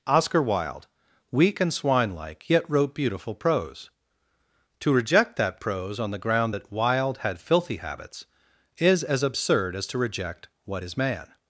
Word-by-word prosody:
Oscar 160 Hz, +3 st, +4 dB
Wilde, 105 Hz, -8 st, -3 dB, 0.4 s
weak 175 Hz, +10 st, +4 dB
and 180 Hz, -3 st, +2 dB
swine 125 Hz, -9 st, +2 dB
like, 80 Hz, -1 st, -13 dB
yet 165 Hz, 0 st, +4 dB
wrote 145 Hz, -1 st, +2 dB
beautiful 125 Hz, -10 st, -3 dB
prose. -, -, -2 dB, 0.9 s
To 145 Hz, -, +2 dB
reject 125 Hz, -3 st, +4 dB
that -, -, -1 dB
prose 100 Hz, +1 st, -5 dB
on 110 Hz, -3 st, -2 dB
the 100 Hz, -, -5 dB
ground 115 Hz, +2 st, 0 dB
that 100 Hz, -, -8 dB
Wilde 130 Hz, +5 st, +1 dB
had 95 Hz, -5 st, -4 dB
filthy 175 Hz, -, +1 dB
habits -, -, -11 dB, 0.5 s
is 180 Hz, +1 st, +5 dB
as 140 Hz, -1 st, 0 dB
absurd 95 Hz, -8 st, +1 dB
as 95 Hz, 0 st, -4 dB
to 125 Hz, -, -5 dB
reject 95 Hz, -8 st, -4 dB, 0.2 s
"What 95 Hz, -2 st, -7 dB
Is 90 Hz, -1 st, -10 dB
Man?" 130 Hz, -3 st, -2 dB
120 Hz, 160 wpm, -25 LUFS, 100-145 Hz, 0.9 s, is